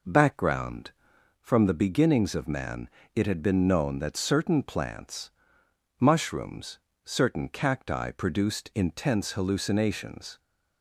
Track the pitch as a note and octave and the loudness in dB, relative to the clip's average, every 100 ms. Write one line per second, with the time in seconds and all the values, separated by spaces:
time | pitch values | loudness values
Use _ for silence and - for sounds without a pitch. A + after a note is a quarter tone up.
0 | - A2+ C#3+ - E2+ C2 B1 A#1 - _ | 2 4 4 2 0 0 -4 -10 -14 _
1 | _ _ _ _ - A#2+ G2+ D#2 G2 F2+ | _ _ _ _ 2 4 6 4 2 4
2 | D#3+ C3+ F#2 E2 C2+ C#2+ B1 A#1+ A#1+ - | 4 4 2 -2 -4 -6 -6 -8 -12 -16
3 | _ - G2+ F2 G2 F#2+ F#2 F2+ C#2+ C#2 | _ -2 0 0 2 4 4 4 2 -2
4 | D2 - - C#3+ E3 D#3 - - B1+ A1 | -4 -4 0 0 2 0 0 -6 -6 -8
5 | - - - _ _ _ _ _ _ _ | -14 -16 -16 _ _ _ _ _ _ _
6 | C3 D#3+ - C#2+ G1+ A1 - - _ _ | 4 4 -2 -8 -8 -12 -14 -18 _ _
7 | - - B2+ D#2+ C#2 - C#3 C3 - C2+ | -8 -2 0 0 -6 -4 -4 -4 -6 -6
8 | B1 - F#2+ G2+ G#2 - - - F2 - | -6 -4 -2 0 -2 -4 -8 -2 -2 -2
9 | D3+ G#2+ - - F#2 G2 - G#2 G#2+ - | -2 -2 -2 -4 -2 -2 0 0 0 -4
10 | - - - - _ _ _ _ | -10 -14 -16 -20 _ _ _ _